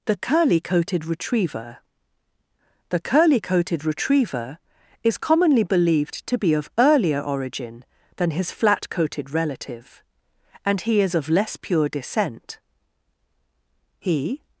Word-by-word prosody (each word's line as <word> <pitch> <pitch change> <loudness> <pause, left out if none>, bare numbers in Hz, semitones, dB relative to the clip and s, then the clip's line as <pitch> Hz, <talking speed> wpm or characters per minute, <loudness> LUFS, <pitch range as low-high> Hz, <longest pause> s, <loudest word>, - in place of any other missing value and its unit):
THE 215 -2 0
CURLY 295 - +3
COATED 175 -1 -1
RETRIEVER 165 - -3 1.1
The 175 - 0
curly 290 - +4
coated 175 -5 -1
Retriever 155 - 0 0.5
is 230 -1 +1
commonly 320 -6 +4
believed 170 -6 +1
to 245 - -1
be 165 -6 +2
of 150 0 -4
earlier 240 - +4
origin 130 -4 -6 0.3
than 175 -2 0
his 180 +3 -3
flat 210 -2 +1
coated 150 -5 -3
relative, 140 -6 -5 0.6
and 200 -2 +1
he 220 -1 +2
is 190 -2 0
of 155 -3 -1
less 195 +7 +1
pure 160 -5 0
descent. 210 - -4 1.4
He 175 - -2
175 Hz, 120 wpm, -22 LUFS, 150-220 Hz, 1.4 s, curly